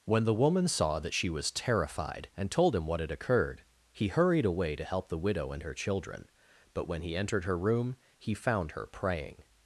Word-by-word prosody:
When 110 +1 +4
the 115 0 +4
woman 155 - +5
saw 80 - +2
that 85 +2 -6
she 95 - +2
was 75 -4 -1
terrified - - -1
and 100 0 -4
told 170 - +5
him 80 -3 -1
what 85 +1 -1
had 80 - -4
occurred. - - +1 0.3
He 110 - -1
hurried 165 - +4
away 85 -4 +1
to - - -6
help 95 0 -4
the 85 - -3
widow 100 -6 -1
and 70 - -8
her - - -7
children, 95 -4 -4 0.4
but - - -4
when 85 -2 -4
he 85 -1 -5
entered 100 0 -1
her 90 -2 0
room, 120 +7 +1 0.2
he 110 - -3
found 105 - 0
her - - -8
praying. - - -4
100 Hz, 210 wpm, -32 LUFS, 85-115 Hz, 0.4 s, woman